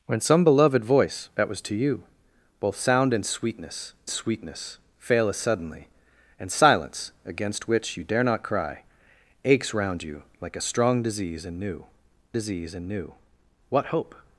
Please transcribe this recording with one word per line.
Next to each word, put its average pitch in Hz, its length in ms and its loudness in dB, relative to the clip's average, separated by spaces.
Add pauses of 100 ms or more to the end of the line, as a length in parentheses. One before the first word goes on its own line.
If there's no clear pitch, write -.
"When 113 160 0
some 170 220 6
beloved 139 400 6
voice 120 520 2
that 104 120 2
was 104 140 -10
to - 140 -4
you 117 280 -2 (560)
Both 101 160 -2
sound 131 380 4
and 101 120 -2
sweetness - 680 -8 (160)
sweetness, - 680 -6 (200)
faileth 113 380 2
suddenly, 82 540 -4 (500)
And 95 120 -10
silence, 110 600 2 (140)
against 104 420 -6
which 113 300 0
you 87 60 -8
dare 113 200 0
not 113 200 0
cry, 82 400 -4 (600)
Aches 131 300 2
round 95 300 -2
you 76 200 -12 (180)
like 87 140 -10
a 85 60 -8
strong 120 420 0
disease 95 440 -6
and 87 120 -10
new 92 280 -8 (460)
disease 98 440 -6
and 90 120 -10
new, 92 280 -6 (560)
What 139 160 2
hope? - 280 -4 (240)